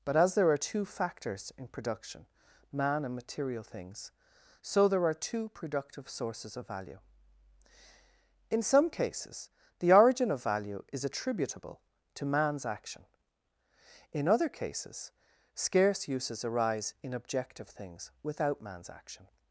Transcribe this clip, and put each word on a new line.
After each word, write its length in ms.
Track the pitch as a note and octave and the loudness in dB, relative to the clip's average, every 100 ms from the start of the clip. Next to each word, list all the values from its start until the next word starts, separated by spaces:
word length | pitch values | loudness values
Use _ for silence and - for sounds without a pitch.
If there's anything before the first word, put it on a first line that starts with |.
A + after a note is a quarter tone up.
But 120 | - | 2
as 200 | D3 F#3 | 4 6
there 140 | G#3 F3 | 6 4
are 80 | |
two 300 | D3 - G#3+ | 4 0 -4
factors 640 | G3 - F3+ - B2 G2 - - | -4 -4 -4 -4 -8 -8 -10 -14
in 100 | B2+ | -12
production, 580 | - A#2 G#2+ - - - _ _ - _ | -6 -6 -6 -10 -16 -20 _ _ -20 _
man 320 | C#3 C#3 D3 | -2 0 0
and 120 | C#3 | -2
material 480 | B2 - - C3+ A#2+ | -6 -8 -4 -4 -4
things, 480 | G#2 G#2 F2+ G#2+ - _ _ _ - _ | -8 -12 -12 -14 -16 _ _ _ -20 _
so 260 | - G3+ G3+ | 0 4 6
there 180 | F#3+ | 6
are 80 | E3+ | 2
two 360 | D#3+ - A3+ A3 | 0 -4 -4 -6
productive 600 | - D#3 C#3+ - - C3 | -8 -4 -4 -4 -16 -12
sources 480 | - A#2 A2 G#2+ B2 | -4 -4 -4 -10 -10
of 100 | A#2 | -8
value. 320 | G2 F2+ D#2+ _ _ _ _ _ _ - - - - _ _ _ _ _ | -10 -8 -14 _ _ _ _ _ _ -20 -20 -20 -20 _ _ _ _ _
In 100 | A3 | -4
some 280 | A3 C4+ E4 | 4 4 4
cases 600 | - A2+ - - - - _ _ _ | 0 -2 -2 -12 -16 -18 _ _ _
the 140 | F3 | 8
origin 380 | F#3+ A#3+ B3+ A#3 | 10 10 6 0
of 120 | C3+ | 0
value 400 | A#2 G#2+ G#2 G2+ - | 0 -2 -2 -8 -6
is 140 | C3+ | -4
attributable 760 | C#3 - - G#3+ C#3 - - - _ _ _ | -4 -4 -4 -2 -4 -4 -12 -16 _ _ _
to 100 | - | -6
man's 400 | C#3+ C#3+ D3+ D3 | 0 2 2 0
action; 400 | B2+ G#2 - - - _ _ _ _ _ _ _ - - - | -4 -6 -10 -16 -18 _ _ _ _ _ _ _ -20 -20 -8
in 140 | D3+ D3 | -2 4
other 220 | A#3 E4 | 4 2
cases 600 | - F2 - - - - _ _ _ _ | -2 -6 -6 -12 -14 -16 _ _ _ _
scarce 520 | - - F#3 G3 F#3+ - | -8 2 4 4 2 -4
uses 380 | C3 - A2+ | -4 -4 -4
arise 480 | A#2+ A#2 A2+ A2 G#2 - | -2 2 2 0 -4 -8
in 140 | C3+ | -8
objective 520 | B2 - C3+ B2 - A2 | -8 -4 -4 -4 -12 -14
things 440 | - F#2+ E2+ - _ | -12 -12 -12 -16 _
without 400 | D3+ D3 D3 C#3+ | -8 -2 0 0
man's 300 | G#2+ F2+ - | -8 -12 -14
action. 360 | E2+ - - F#2+ _ _ | -18 -18 -20 -20 _ _